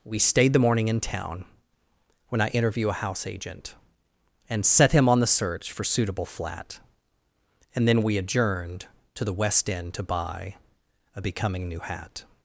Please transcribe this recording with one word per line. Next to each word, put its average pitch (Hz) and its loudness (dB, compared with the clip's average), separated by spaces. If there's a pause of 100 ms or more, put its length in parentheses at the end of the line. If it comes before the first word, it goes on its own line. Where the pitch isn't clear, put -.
We 113 -6
stayed 131 6
the 139 6
morning 117 4
in 110 0
town, 92 -8 (840)
when 113 0
I 107 2
interview 113 0
a 98 -2
house 95 -6
agent, 95 -12 (760)
and 107 -2
set - 6
him 139 6
on 123 6
the 120 2
search - -2
for - -8
suitable 95 -2
flat, - -12 (960)
and 120 2
then 113 4
we 107 0
adjourned 92 -2 (280)
to - -6
the 104 -2
West 104 0
End 87 -6
to - -8
buy 90 -6 (580)
a 101 -10
becoming 92 -4
new 82 -8
hat. - -12 (200)